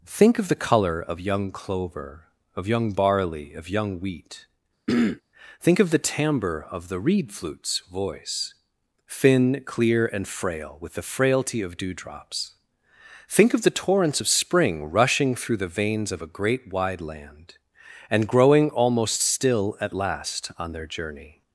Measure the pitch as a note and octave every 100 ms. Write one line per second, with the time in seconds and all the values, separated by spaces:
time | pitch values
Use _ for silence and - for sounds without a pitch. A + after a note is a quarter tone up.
0 | - - G#3+ A#3+ F#3 D#3+ - A#2 F#2 E2
1 | - E2+ F#2+ G2 G2 - - F#2 F2+ D#2+
2 | C#2 D2 _ _ _ - F#2+ A#2 A2+ F#2+
3 | G2 G2 F2+ D#2+ D2 D#2+ E2 G2+ G#2+ F2+
4 | F#2+ D#2 _ - _ _ _ _ - A#3+
5 | A3+ - _ _ - - - F3 F#3 D#3
6 | - - D3+ C#3+ F#2+ D#2+ - F2+ F2 F#2
7 | A#2+ G#3 D#3 - D#2+ - - - _ F#2
8 | G2 C#2+ - - - _ _ _ _ _
9 | _ - C3+ C3 B2+ C3+ - - A#2 A#2
10 | A#2 G2 F#2 - F#2+ D#2+ D2 C#2+ E2+ -
11 | - - C3+ C3 B2+ A#2 F#2 F2 F#2+ E2+
12 | D2+ D2 - - - _ _ _ _ _
13 | - - - - A3+ B3 F#3+ - - G3
14 | E3 - G#2+ - - F3 C#3 D#2+ D2+ F2+
15 | B2+ - C#3 B2 - A2 F#2 E2+ G#2 G#2+
16 | G#2 F2+ E2 - G2+ B2+ - F#2 F#2 F2+
17 | D#2+ D#2 D2 D2 E2+ - _ _ - -
18 | - G#2+ G#2+ B2 C3 D3 D3+ A#2 A#2+ A#2+
19 | A2 - - - C3 A#2 G2 - G#2 F#2
20 | G2 D2+ - - - - E2+ D#2+ D#2+ -
21 | D#2+ D2 D2+ D#2 _